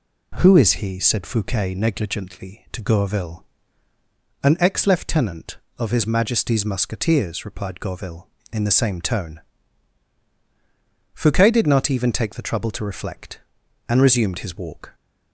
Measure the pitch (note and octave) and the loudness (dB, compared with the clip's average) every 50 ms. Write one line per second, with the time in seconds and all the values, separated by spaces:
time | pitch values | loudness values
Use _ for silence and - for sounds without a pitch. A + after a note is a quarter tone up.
0 | _ _ _ _ _ _ - - - F#3 G3 E3 A2+ - - - A#2 F#2+ F#2 F#2 | _ _ _ _ _ _ -2 4 6 8 8 8 6 4 2 -2 -4 -6 -6 -2
1 | - - - G#2 - - - A2+ G2+ - - A2 G2 F#2+ F#2 F#2 G#2 A#2 - - | -2 -2 -2 -2 -6 -2 -2 -2 0 0 0 0 0 -2 -2 -2 -2 -2 -2 -2
2 | G#2+ G2+ - G#2+ F#2+ F#2 - - F#2+ F#2 G2 - _ _ - - G2+ - A2 G2+ | -6 -4 -4 -6 -8 -10 -12 -16 -16 -16 -16 -18 _ _ -12 -6 0 2 2 2
3 | G2+ F#2+ G#2 G2+ F2+ E2 E2+ E2+ _ _ _ _ _ _ _ _ _ _ _ _ | 2 0 -2 -4 -4 -6 -10 -14 _ _ _ _ _ _ _ _ _ _ _ _
4 | _ _ _ _ _ _ _ _ - C#3 D#3+ - F3 G3 - - - G3 F#3 - | _ _ _ _ _ _ _ _ 2 2 4 4 2 0 0 0 2 2 2 2
5 | - - - D#3+ B2+ F#2+ E2+ E2 - - - - _ _ _ - A#2+ G#2 A#2 A#2+ | 0 0 0 0 0 0 -4 -8 -12 -14 -18 -20 _ _ _ -6 -4 -2 0 -2
6 | G#2 G#2+ A2+ A2+ A2+ - A#2+ - - - A#2 G#2+ F#2+ G#2+ G2 F#2 - - A2 - | 0 0 0 0 0 0 -2 -4 -2 0 -2 0 0 -2 -4 -4 -6 -8 -6 -4
7 | - - E3 C#3+ G#2 E2+ D#2+ - - G#2 _ - G#2 F#2+ F#2 - - G2 F#2 F2+ | 0 0 2 2 0 -2 -6 -10 -12 -10 _ -6 -6 -6 -6 -6 -6 -6 -6 -6
8 | G2+ F2+ E2 E2 - _ _ _ _ _ - A2 G#2 G#2 - - B2 G#2+ F#2+ F2 | -6 -8 -10 -12 -16 _ _ _ _ _ -4 -2 0 0 2 0 0 0 -2 -4
9 | - - A#2+ G#2 E2+ D#2+ D#2 - _ _ _ _ _ _ _ _ _ _ _ _ | -4 -2 -2 -2 -4 -6 -12 -16 _ _ _ _ _ _ _ _ _ _ _ _
10 | _ _ _ _ _ _ _ _ _ _ _ _ _ _ _ _ _ _ _ _ | _ _ _ _ _ _ _ _ _ _ _ _ _ _ _ _ _ _ _ _
11 | _ _ _ - - D#3 C#3 - F#3 A#3 G#3+ A#3 F#3+ D3+ C#3+ C3+ - - C3+ A#2+ | _ _ _ 0 0 4 6 6 6 6 6 4 2 4 2 2 2 0 -2 0
12 | B2 B2 A2 - A#2+ G#2 - - - - - G#2+ G2+ A2 - - A2 G2+ F#2+ - | 0 0 0 0 -4 -4 -4 -10 -6 -4 -4 -2 -2 -4 -4 -4 -8 -8 -6 -8
13 | - F2 E2 - - - - - _ _ _ _ _ _ _ _ _ - A#2+ B2+ | -8 -10 -10 -12 -16 -18 -18 -18 _ _ _ _ _ _ _ _ _ 0 4 4
14 | C3+ C3+ B2+ B2 A2+ G2 F2+ - - F#2+ E2+ - F#2 D#2+ - - - - _ _ | 6 6 4 4 0 -2 -2 -6 -8 -10 -10 -10 -10 -10 -10 -14 -18 -20 _ _
15 | _ _ _ _ _ _ | _ _ _ _ _ _